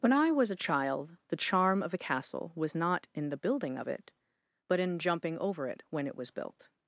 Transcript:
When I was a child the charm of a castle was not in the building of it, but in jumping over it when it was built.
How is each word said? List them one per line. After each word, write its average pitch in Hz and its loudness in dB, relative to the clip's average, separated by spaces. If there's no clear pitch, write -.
When 240 6
I 302 6
was 269 4
a 196 -2
child 143 0
the - -2
charm 190 4
of 170 -2
a 185 -4
castle - -4
was 156 -2
not 170 0
in 147 -4
the 143 -4
building 175 -2
of 123 -6
it, - -8
but 180 2
in 180 0
jumping 165 -2
over 160 -2
it - -8
when 147 -2
it - -8
was 123 -8
built. - -10